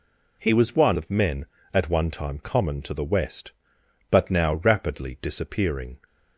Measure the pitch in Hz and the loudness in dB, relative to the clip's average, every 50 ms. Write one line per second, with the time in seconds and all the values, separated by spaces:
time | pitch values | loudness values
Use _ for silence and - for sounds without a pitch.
0 | _ _ _ _ _ _ _ _ - 113 110 117 120 - - 170 151 120 92 - | _ _ _ _ _ _ _ _ 0 2 4 4 4 4 4 2 4 4 4 0
1 | - _ 98 107 104 85 69 69 71 _ _ _ _ _ - 98 90 82 85 80 | -2 _ 0 0 2 0 0 -4 -8 _ _ _ _ _ 0 0 0 2 0 0
2 | 80 82 - - 78 71 69 73 _ - - 127 101 78 73 71 - - - 76 | 0 0 -4 -6 -6 -8 -8 -8 _ -2 0 0 0 0 -4 -6 -8 -8 -6 -6
3 | 73 73 101 95 69 62 - - - - _ _ _ _ _ _ _ _ _ _ | -4 0 0 -2 -2 -2 -8 -14 -14 -16 _ _ _ _ _ _ _ _ _ _
4 | _ _ - 95 - - 95 87 82 78 78 82 85 113 107 98 - 85 71 - | _ _ 4 4 4 4 0 2 2 2 0 2 2 2 2 2 0 -6 -6 -6
5 | 69 65 64 - - 78 - - 73 _ - - 101 85 71 67 64 62 65 - | -10 -10 -10 -8 -8 -8 -6 -6 -8 _ -4 -2 -2 -2 -2 -6 -8 -12 -14 -18
6 | _ _ _ _ _ _ _ | _ _ _ _ _ _ _